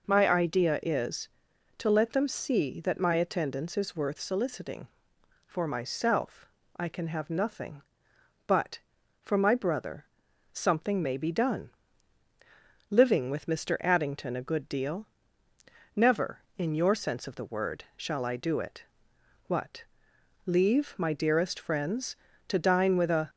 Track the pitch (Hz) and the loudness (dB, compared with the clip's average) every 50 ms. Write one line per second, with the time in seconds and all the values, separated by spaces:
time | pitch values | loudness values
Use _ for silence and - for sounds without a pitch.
0 | _ - 196 202 202 - 180 175 175 165 - 190 175 160 151 - - - 156 131 | _ 4 4 4 6 6 4 2 2 2 2 2 4 4 2 0 0 -2 0 0
1 | 117 - - - - - _ _ _ _ _ _ _ _ _ - - 220 208 208 | -2 -2 -4 -8 -12 -14 _ _ _ _ _ _ _ _ _ -4 0 2 4 4
2 | 226 226 - 269 285 269 - - - - 254 208 151 131 - 165 160 190 156 - | 2 2 2 0 0 0 -4 -8 -4 0 0 2 2 0 -4 -4 -2 -2 0 0
3 | 185 175 170 165 175 - - 180 160 143 127 135 151 170 - 208 196 - - 165 | 0 2 2 2 0 0 0 -2 -2 -2 -2 -4 -6 -4 -4 -4 -4 -4 -4 -4
4 | 147 135 143 - - - 190 190 233 269 - - 175 - 110 - - - _ _ | -4 -4 -4 -6 -6 -4 -2 -2 -2 -2 -4 -10 -10 -10 -10 -10 -12 -16 _ _
5 | _ _ _ _ _ _ _ _ _ _ - 185 170 151 127 120 123 - - - | _ _ _ _ _ _ _ _ _ _ -6 -4 -2 -2 -2 -4 -6 -6 -6 -2
6 | - 233 220 147 - - - - - _ _ _ _ _ _ - 175 165 - - | 0 2 2 2 0 -4 -12 -20 -20 _ _ _ _ _ _ -8 -8 -6 -4 -6
7 | 165 160 160 160 151 - 165 170 202 226 - - 143 - 143 139 _ _ _ _ | -6 -4 -4 -6 -6 -4 -2 -2 -2 -2 -4 -10 -10 -10 -10 -14 _ _ _ _
8 | _ _ _ _ _ _ _ _ _ - 196 165 - - - - _ _ _ _ | _ _ _ _ _ _ _ _ _ 2 2 2 2 -2 -12 -16 _ _ _ _
9 | _ _ _ _ _ - 214 196 196 202 247 247 - 180 156 127 - 78 73 143 | _ _ _ _ _ -2 0 2 4 4 2 2 2 0 -2 0 -4 -8 -10 -10
10 | - _ _ _ _ _ _ _ _ _ _ - - 175 165 156 - 202 202 190 | -16 _ _ _ _ _ _ _ _ _ _ -2 0 0 0 2 0 -2 -2 0
11 | 165 135 127 135 151 165 170 220 233 269 208 104 78 - _ _ _ _ _ _ | 0 -2 -2 -2 -4 -2 0 0 0 0 0 -4 -6 -12 _ _ _ _ _ _
12 | _ _ _ _ _ _ _ _ _ _ - - _ _ _ _ _ _ 202 220 | _ _ _ _ _ _ _ _ _ _ -20 -20 _ _ _ _ _ _ 6 6
13 | 262 247 220 151 127 131 139 151 - - 160 156 - - 175 - - 175 180 170 | 6 6 6 2 2 -2 -4 -4 -2 -4 -4 -4 -2 -4 -4 -2 2 0 2 2
14 | 156 143 139 - - 131 123 127 131 - 160 151 135 - - 135 131 139 160 202 | 2 -2 -4 -6 -6 -6 -6 -6 -4 -4 -4 -4 -2 -4 -4 -2 -2 -2 -4 -6
15 | 220 _ _ _ _ _ _ _ _ _ _ _ - - _ - - _ _ 202 | -10 _ _ _ _ _ _ _ _ _ _ _ -20 -20 _ -20 -20 _ _ 4
16 | 220 254 240 - 139 - - - _ _ _ - 175 160 151 156 170 185 214 - | 4 4 4 2 -2 -4 -6 -14 _ _ _ -4 -2 -2 0 2 4 2 2 2
17 | - 160 120 - - 139 120 - 113 - 113 107 107 85 78 - - _ _ - | -2 -4 -4 -4 -6 -10 -8 -8 -10 -6 -4 -4 -4 -4 -4 -8 -12 _ _ -12
18 | - - 160 139 123 120 123 120 - 165 156 120 87 - _ - - _ _ _ | -6 -6 -4 -2 -2 -4 -4 -4 -2 -2 -2 -2 -2 -6 _ -18 -20 _ _ _
19 | _ _ _ _ _ _ _ _ _ _ 180 139 - - - - - _ _ _ | _ _ _ _ _ _ _ _ _ _ -2 -2 -2 -6 -16 -20 -20 _ _ _
20 | _ _ _ _ _ _ _ _ _ 185 175 180 185 202 233 285 294 - - - | _ _ _ _ _ _ _ _ _ 0 2 4 4 4 4 2 0 -2 -6 -4
21 | 175 160 156 - 156 156 151 160 185 180 - - - - 160 147 147 156 208 254 | -2 -2 -2 0 0 2 2 2 2 0 -4 -10 -4 -4 -2 -2 0 -2 -4 -4
22 | 254 - - _ _ _ _ _ _ - - 180 - 190 180 180 190 190 185 180 | -6 -10 -12 _ _ _ _ _ _ -4 -2 2 4 4 4 4 4 4 4 4
23 | 175 160 170 156 156 - _ | 2 2 2 0 0 -2 _